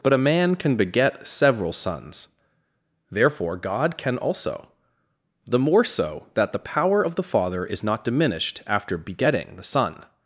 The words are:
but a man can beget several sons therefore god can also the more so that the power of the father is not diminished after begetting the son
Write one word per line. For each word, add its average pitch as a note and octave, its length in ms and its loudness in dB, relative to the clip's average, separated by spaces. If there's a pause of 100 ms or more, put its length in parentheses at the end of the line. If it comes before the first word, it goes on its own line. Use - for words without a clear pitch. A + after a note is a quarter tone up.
but C3+ 100 4
a C3+ 40 4
man E3+ 380 2
can D3 200 0
beget G#2+ 520 0
several A2+ 440 2
sons C#2+ 560 -6 (800)
therefore F#2+ 480 0
god A2+ 400 -2
can B2 200 -2
also - 520 -4 (760)
the A#2+ 140 0
more D#3 240 4
so D#2 500 -4
that G#2 200 0
the - 120 -6
power F#3+ 380 2
of E3+ 140 -2
the F#3 80 -2
father F2+ 420 0
is - 180 -6
not G#2+ 220 0
diminished A#2+ 600 0
after G2+ 320 -2
begetting F#2+ 580 -2
the F#2 60 -16
son G#2+ 420 -2 (200)